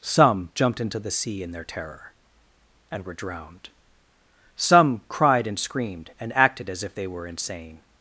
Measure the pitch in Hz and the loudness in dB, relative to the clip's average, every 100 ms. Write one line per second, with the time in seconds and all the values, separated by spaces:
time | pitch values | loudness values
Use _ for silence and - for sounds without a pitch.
0 | - - 139 98 85 - 127 113 113 110 | 0 6 6 6 -6 0 0 0 -6 -6
1 | 104 - 120 101 87 85 82 - 80 76 | -6 -6 -4 -6 -8 -10 -10 -10 -10 -12
2 | - _ _ _ _ _ _ _ _ 98 | -20 _ _ _ _ _ _ _ _ -10
3 | 90 85 95 85 80 87 - _ _ _ | -10 -10 -10 -10 -14 -18 -20 _ _ _
4 | _ _ _ _ _ - - 175 156 113 | _ _ _ _ _ -6 6 8 8 0
5 | _ - 151 127 110 101 - 135 117 87 | _ 2 4 4 0 -6 -4 -4 -6 -8
6 | 82 - 117 131 131 - 98 92 98 - | -16 -12 -4 4 4 2 -10 -8 -8 -6
7 | 95 87 87 85 - 90 82 80 _ _ | -8 -8 -10 -8 -8 -10 -12 -18 _ _